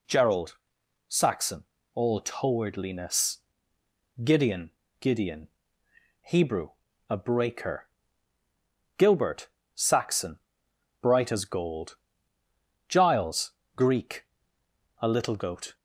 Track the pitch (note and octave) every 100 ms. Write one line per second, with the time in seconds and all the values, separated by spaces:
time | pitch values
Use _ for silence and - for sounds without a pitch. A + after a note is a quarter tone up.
0 | - C#3+ A#2+ F#2 D#2+ - _ _ _ _
1 | _ - C#3+ - - F2 - _ _ -
2 | A#2 G#2+ - - C#3 A#2 G#2+ G2 F#2+ F2+
3 | F2 - - - _ _ _ _ _ _
4 | _ - A#2 D#3 B2+ F#2 E2 _ _ _
5 | C3+ A2+ F#2+ D#2 D#2+ _ _ _ _ _
6 | _ _ - E3+ D3+ G2 D#2 _ _ _
7 | _ G#2 - A#2+ A#2+ - F#2 D2+ - _
8 | _ _ _ _ _ _ _ _ _ -
9 | G3 F3+ G2 D2+ - _ _ - - C#3+
10 | - - F2 D#2+ _ _ _ _ _ _
11 | B2 B2+ B2 A2 - F#2+ E2+ D#2+ E2 -
12 | _ _ _ _ _ _ _ _ _ F#3
13 | F3+ B2+ E2 - - _ _ - B2+ B2+
14 | - - _ _ _ _ _ _ _ _
15 | A2+ A#2 A#2+ G#2 F#2 F2 - -